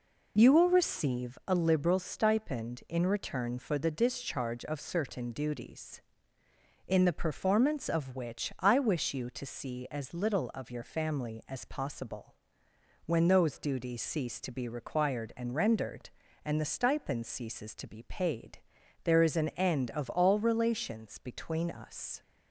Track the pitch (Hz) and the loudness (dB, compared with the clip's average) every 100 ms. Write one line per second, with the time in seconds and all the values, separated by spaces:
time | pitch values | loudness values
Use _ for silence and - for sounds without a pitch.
0 | _ _ _ 202 240 302 359 359 - - | _ _ _ 6 8 10 8 6 2 -2
1 | 143 123 123 - - 180 165 156 160 185 | -2 0 -4 -8 0 2 4 4 4 0
2 | - - 214 220 - 120 117 123 - 170 | -2 0 2 2 -2 -4 -4 -8 -4 0
3 | 180 202 - 131 120 123 - 147 160 156 | 2 0 -2 -4 -2 -4 -2 0 0 2
4 | 240 - - 135 117 120 - 151 - 175 | 0 0 -6 -4 -2 -4 -6 -8 -4 -4
5 | 139 - 120 117 151 135 - - - - | -4 -6 -8 -4 -4 -4 -8 -14 -18 -20
6 | _ _ _ _ _ _ _ _ - 185 | _ _ _ _ _ _ _ _ 0 4
7 | 180 - 160 - 185 208 269 302 - 160 | 4 2 0 0 2 4 2 0 -2 -2
8 | 131 127 120 113 - - 190 254 247 175 | -2 -6 -8 -8 -10 0 4 4 4 0
9 | - 135 120 - 135 - 139 123 123 147 | -2 -4 -6 -6 -10 -8 -8 -8 -6 -8
10 | 135 170 208 202 123 - 123 123 - 160 | -6 -2 0 0 -2 -8 -8 -8 -6 -4
11 | 160 147 120 110 - 131 - - 139 - | -2 -2 -4 -8 -10 -10 -8 -6 -6 -6
12 | 120 104 - _ _ _ _ _ _ _ | -8 -8 -12 _ _ _ _ _ _ _
13 | - 165 170 190 165 - 147 131 123 120 | 0 4 6 6 4 0 -4 -4 -4 -8
14 | - 151 123 - - 123 120 120 - 156 | -4 -4 -4 -6 -8 -6 -6 -6 -4 0
15 | 151 123 113 - 123 127 208 214 113 - | 0 0 -6 -6 -4 0 2 2 0 -8
16 | - _ _ _ 147 151 151 - - 294 | -18 _ _ _ -2 -2 -2 0 0 0
17 | - 120 117 - 113 - 110 - 135 107 | -2 -4 -4 -8 -8 -8 -12 -12 -12 -14
18 | - - 180 117 - - _ _ _ _ | -10 -4 -2 -2 -10 -20 _ _ _ _
19 | - 165 165 165 156 - 185 151 127 151 | 4 6 6 4 0 0 2 2 0 -4
20 | 131 - 185 208 226 226 226 226 - 110 | -4 2 4 4 2 2 0 0 -6 -10
21 | 110 - 127 - - 165 170 - 113 - | -12 -12 -12 -10 -4 -2 -2 -4 -14 -14
22 | - - _ _ _ | -12 -14 _ _ _